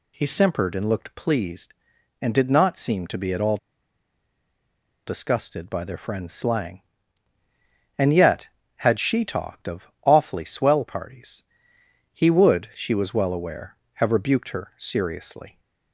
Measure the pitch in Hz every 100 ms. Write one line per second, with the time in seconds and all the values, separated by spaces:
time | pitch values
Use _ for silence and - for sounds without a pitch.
0 | _ _ 143 - 196 - 92 95 107 110
1 | - - - 143 90 85 - _ _ _
2 | _ _ 120 113 127 135 185 - - 101
3 | 90 98 95 92 107 107 _ _ _ _
4 | _ _ _ _ _ _ _ _ _ _
5 | - 98 - 120 - - 85 90 90 85
6 | - 98 87 - 120 113 87 95 _ _
7 | _ _ _ _ _ _ _ _ _ -
8 | 139 160 156 87 - _ _ _ 123 110
9 | - 226 220 - 82 - - 87 - _
10 | - 151 - 90 80 - 135 151 117 -
11 | 82 131 - - _ _ _ _ _ _
12 | _ _ 170 165 190 87 - - - 104
13 | 98 113 92 90 85 76 - _ _ -
14 | 110 110 117 135 - 95 87 _ - 113
15 | 90 82 - - - _ _ _ _